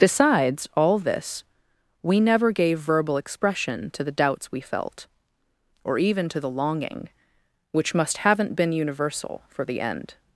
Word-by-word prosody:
Besides 190 - +5
all 160 +7 +5
this, 200 - -4 0.6
we 185 +4 +3
never 225 +1 +5
gave 170 -5 +2
verbal 155 -1 +1
expression 200 +6 -3
to 145 - -5
the 145 - -5
doubts 140 -1 0
we 130 - -5
felt, 130 - -7 0.8
or - - -1
even 190 -2 +1
to 155 - -4
the 140 -3 -4
longing, 145 +4 -4 0.6
which 155 0 0
must 160 -3 +1
haven't 210 0 +3
been 170 -2 +2
universal, 150 -2 -3
for - - -6
the - - -5
end. - - -6
160 Hz, 150 wpm, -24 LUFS, 145-200 Hz, 0.8 s, Besides